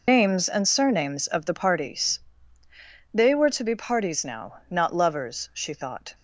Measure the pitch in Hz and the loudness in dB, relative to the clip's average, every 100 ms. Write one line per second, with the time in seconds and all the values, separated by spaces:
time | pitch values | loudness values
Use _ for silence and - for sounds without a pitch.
0 | - 254 196 190 - 208 196 - 277 190 | 6 6 6 2 0 0 0 2 2 2
1 | 143 143 - 165 156 165 190 165 135 - | -2 -4 -4 -4 -2 -2 0 0 -2 -4
2 | - - - _ - - - - - - | -4 -4 -10 _ -20 -20 -20 -20 -20 -20
3 | _ 208 233 294 294 - 226 226 - 240 | _ 2 4 6 2 2 -4 -4 -2 -2
4 | 196 151 139 113 101 - _ 175 165 175 | 0 -4 -6 -10 -14 -18 _ 0 0 2
5 | 175 151 123 120 - - - 147 135 117 | 2 0 -8 -10 -12 -10 -10 -8 -10 -10
6 | - - | -16 -20